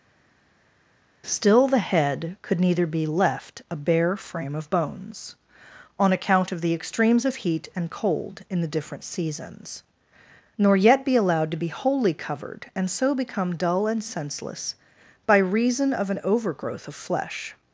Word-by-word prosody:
Still 235 +4 +5
the 265 -1 +3
head 165 - 0
could 195 -3 -1
neither 175 -1 +3
be 160 -1 -2
left 170 +3 -1
a - - -4
bare 165 +4 +2
frame 165 -7 -8
of 155 -1 -7
bones, 190 +4 -4 0.6
on 195 -1 +5
account 185 0 +2
of 180 -3 -6
the 170 -1 +1
extremes 225 +8 +2
of 265 -1 0
heat 170 -9 -3
and 170 -2 -4
cold 200 +1 -3
in 180 -2 -1
the 165 - -1
different 155 -1 -6
seasons, 165 -2 -7 0.7
nor 200 -1 +5
yet 245 +7 +7
be 265 -2 +3
allowed 165 -6 +2
to 170 - -3
be 170 +1 -3
wholly 255 - +1
covered, 150 -1 -9
and 185 -1 -2
so 260 +9 +1
become 205 - -3
dull 180 +5 +1
and 220 0 -1
senseless 170 -9 -7 0.5
by 215 -3 +7
reason 240 +8 +3
of 200 -5 -2
an 200 - -3
overgrowth 195 - -2
of - - -11
flesh. - - -5
185 Hz, 155 wpm, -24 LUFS, 165-220 Hz, 0.7 s, yet